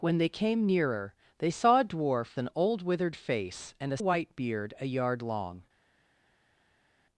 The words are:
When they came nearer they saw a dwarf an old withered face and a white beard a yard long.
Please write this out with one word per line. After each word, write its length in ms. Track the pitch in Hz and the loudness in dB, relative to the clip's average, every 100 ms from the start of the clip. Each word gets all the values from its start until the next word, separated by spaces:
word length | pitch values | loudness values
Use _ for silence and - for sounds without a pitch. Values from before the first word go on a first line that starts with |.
When 160 | 170 170 | 2 2
they 120 | 165 | 0
came 360 | - 214 226 | 0 0 2
nearer 480 | 208 180 147 110 101 _ _ _ | 2 4 2 0 -6 _ _ _
they 140 | 165 | -4
saw 280 | - 233 254 | 2 6 6
a 40 | |
dwarf 500 | 226 160 147 123 113 - | 4 0 0 0 0 -4
an 120 | 123 | -4
old 280 | - 190 226 | 0 0 0
withered 340 | 175 180 175 151 | -2 0 0 -4
face 580 | - 120 92 - - - | -2 -2 -2 -10 -16 -8
and 120 | 139 | -4
a 60 | 135 | -2
white 380 | 190 175 160 | 0 0 -2
beard 380 | - 120 110 107 - | -6 -4 -2 -4 -6
a 60 | |
yard 380 | 135 127 123 123 | -4 -2 0 -2
long. 400 | 117 107 90 90 - _ _ _ _ _ _ _ _ _ _ _ _ _ _ | -4 -4 -4 -10 -18 _ _ _ _ _ _ _ _ _ _ _ _ _ _